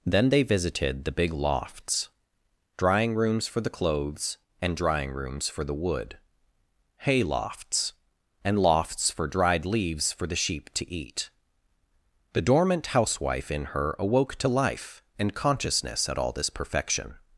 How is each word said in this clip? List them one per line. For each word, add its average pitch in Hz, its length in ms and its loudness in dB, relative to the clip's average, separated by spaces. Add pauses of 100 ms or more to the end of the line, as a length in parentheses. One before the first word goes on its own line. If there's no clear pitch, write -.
Then 101 240 4
they 139 140 6
visited 80 640 0
the - 60 -2
big 82 200 0
lofts; - 760 -2 (680)
drying 104 380 2
rooms 110 340 0
for - 140 -4
the 110 80 -4
clothes 76 680 -2 (200)
and 87 160 -2
drying 78 360 0
rooms 67 360 -6
for - 160 -4
the 71 120 -4
wood; 76 420 -4 (840)
hay 131 200 2
lofts, - 720 -2 (500)
and 101 140 2
lofts 82 540 4
for 82 160 -2
dried 87 360 2
leaves 90 480 0
for - 140 -6
the 82 100 -4
sheep - 380 -4
to - 180 -6
eat. 78 380 -8 (1040)
The 87 80 2
dormant 165 540 4
housewife - 560 0
in 73 240 -2
her 71 240 -2
awoke 120 380 2
to - 100 -2
life 123 560 -2 (160)
and 104 160 0
consciousness - 760 0
at - 80 -2
all 62 140 0
this 71 180 -4
perfection. - 680 -4 (220)